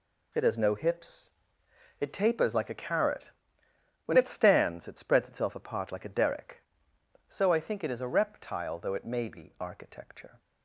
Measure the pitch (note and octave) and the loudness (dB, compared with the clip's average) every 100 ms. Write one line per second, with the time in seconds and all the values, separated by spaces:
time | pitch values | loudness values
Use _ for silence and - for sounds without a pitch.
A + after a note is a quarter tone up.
0 | _ _ _ D#3+ B2 A2 G#2+ G#2 E3 E3+ | _ _ _ 2 2 4 2 4 0 -2
1 | - - - _ _ _ _ _ - _ | -10 -16 -18 _ _ _ _ _ -20 _
2 | C#3+ - G#3+ A#3 A#2+ A2 G#2+ A2 - E3 | -6 0 0 2 2 2 -2 -8 -4 0
3 | A#2 - - _ _ _ _ _ _ _ | 0 0 -10 _ _ _ _ _ _ _
4 | - E3 B3+ - G#3+ D#3+ F#2 E2+ - - | 2 2 2 4 6 6 2 -2 -12 -14
5 | - C#3 - - G#2 G2 - A2 F#2+ F#2 | 2 2 2 -4 -4 -4 -8 -6 -4 -8
6 | G2+ G2 G#2 - - - _ _ _ _ | -6 0 0 0 -10 -20 _ _ _ _
7 | _ _ _ - F#3+ E3 - G#3 D3 A#2+ | _ _ _ -2 2 2 0 -4 -2 -4
8 | B2 E3 G#3+ - - F#2 E2 E2+ G2 G2 | 0 0 0 -6 -8 -6 -4 -4 -4 -4
9 | A2+ A#2+ A2+ - - _ F2+ F2+ - - | -2 -4 -4 -8 -18 _ -10 -10 -16 -16
10 | - - - - _ _ | -16 -18 -20 -20 _ _